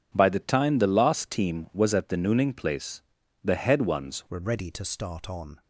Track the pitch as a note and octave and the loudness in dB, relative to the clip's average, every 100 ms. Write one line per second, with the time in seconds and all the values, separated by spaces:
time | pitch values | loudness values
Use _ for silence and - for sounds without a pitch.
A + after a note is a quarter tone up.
0 | _ - G2 F#2+ - C3 D3 C#3 G2 G2 | _ 4 4 4 0 0 2 2 4 4
1 | C3 D#3+ - - F#2 E2 E2 F#2 G#2+ G#2 | 4 2 -4 -2 -2 -2 -8 0 2 2
2 | - F2 F#2 A#2 C#3 B2 D#2+ C#2 - - | 0 -2 2 2 0 -2 -4 -4 -8 -16
3 | _ _ _ _ F#2+ F2+ B2 C#3+ G2+ D2 | _ _ _ _ -2 0 2 2 2 -2
4 | C2+ - - F2+ F#2 A#2 F2+ - G2 - | -4 -12 -10 -8 -4 -6 -6 -10 -10 -8
5 | F#2+ E2+ - F2+ D2+ D2 | -10 -10 -10 -12 -12 -16